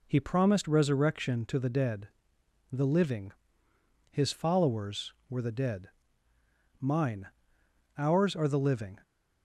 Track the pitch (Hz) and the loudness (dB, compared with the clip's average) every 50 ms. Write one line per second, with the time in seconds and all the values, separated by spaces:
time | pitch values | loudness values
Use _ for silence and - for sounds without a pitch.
0 | _ _ - 143 - - - 180 190 196 208 190 - 160 151 156 147 139 143 135 | _ _ -2 0 0 0 2 4 4 4 4 2 2 2 4 4 4 4 2 2
1 | 143 156 - - - - 123 117 113 - - 135 120 127 117 139 135 123 110 101 | 2 0 0 -2 -4 -2 -2 -2 -2 -2 -2 -2 -2 0 0 0 -2 -2 -4 -6
2 | 107 - _ _ _ _ _ _ _ _ _ _ _ _ 127 123 143 135 147 175 | -12 -16 _ _ _ _ _ _ _ _ _ _ _ _ -4 -2 0 2 2 2
3 | 185 143 123 104 98 92 - _ _ _ _ _ _ _ _ _ _ _ _ _ | 2 0 -2 -6 -8 -12 -16 _ _ _ _ _ _ _ _ _ _ _ _ _
4 | _ _ _ 147 143 - - - - 160 175 185 175 139 113 110 101 101 101 - | _ _ _ 0 0 0 -2 -4 -2 0 2 4 2 2 0 -2 -6 -8 -8 -10
5 | - - _ _ _ _ 123 127 117 120 107 117 135 127 110 90 95 - _ _ | -10 -12 _ _ _ _ -8 -6 -4 -4 -4 -2 -4 -4 -4 -6 -10 -18 _ _
6 | _ _ _ _ _ _ _ _ _ _ _ _ _ _ _ _ 131 135 147 165 | _ _ _ _ _ _ _ _ _ _ _ _ _ _ _ _ -4 -2 0 0
7 | 160 123 107 98 95 - _ _ _ _ _ _ _ _ _ _ _ _ _ - | 0 -2 -4 -8 -12 -16 _ _ _ _ _ _ _ _ _ _ _ _ _ -4
8 | 143 151 170 190 202 190 - - 156 143 143 143 135 143 135 110 113 95 98 - | 0 2 2 4 2 0 0 -2 0 0 2 2 2 2 0 0 -4 -12 -12 -18
9 | _ _ _ _ _ _ _ _ | _ _ _ _ _ _ _ _